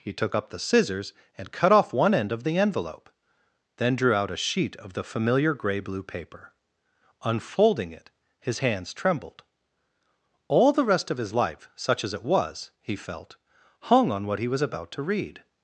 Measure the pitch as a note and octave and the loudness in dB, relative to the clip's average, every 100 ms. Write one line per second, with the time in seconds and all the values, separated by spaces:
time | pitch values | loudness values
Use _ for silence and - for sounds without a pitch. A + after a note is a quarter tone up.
0 | G#2+ F#2+ G#2+ G#2+ - F2 - A#3+ C#3+ F#2+ | -10 -4 -2 -2 -4 -10 2 4 4 -4
1 | G2+ _ _ - - - F3+ G#3+ - A#2+ | -6 _ _ -16 -14 0 6 6 4 2
2 | E3+ F3+ G#2 A#2 C#3 E3+ G#3 C#3 E2 D#2 | 4 4 0 -2 -2 0 0 0 -6 -10
3 | _ _ _ _ _ _ _ - A#2+ B2+ | _ _ _ _ _ _ _ -2 -2 2
4 | B2+ G#2 G2 F2 - F#3+ C3 - G2+ G2 | 2 2 0 -4 -4 -2 -2 -4 -10 -10
5 | - A#2+ A2+ C3 D#3 C3+ G#2 G2+ G2 F#2+ | -6 -2 2 2 2 0 -2 -2 -4 -8
6 | F#2 F2+ D#2+ - - _ _ _ _ _ | -6 -10 -10 -18 -20 _ _ _ _ _
7 | _ _ A#2 A2+ - - A3 D#3+ F2 E2 | _ _ -2 -2 -4 4 4 4 -6 -10
8 | - _ _ _ - A2+ C3 G2 F2+ - | -20 _ _ _ -6 -2 -2 -2 -6 -2
9 | F#3+ D#3 E2+ - _ _ _ _ _ _ | -2 -2 -6 -18 _ _ _ _ _ _
10 | _ _ _ _ _ D3 C4 D4 A#3 F3+ | _ _ _ _ _ 6 6 4 2 2
11 | - C3 G#2 A2+ F#2+ D2+ - - - B2 | 0 -4 -2 0 0 -2 -18 -8 0 0
12 | G#2+ F#2+ A#2+ F3 E2 - - _ - G2 | 0 -6 0 0 0 -8 -16 _ -8 -8
13 | - E2 - - _ _ _ _ - B3 | -8 -12 -14 -20 _ _ _ _ 4 4
14 | A3 G2+ G2+ G2+ A#2+ C3 D3 E2+ E2+ - | 4 -2 -2 -2 -2 -2 -4 -6 -10 -8
15 | D3 G#3 F2 - _ _ | -4 -4 -6 -12 _ _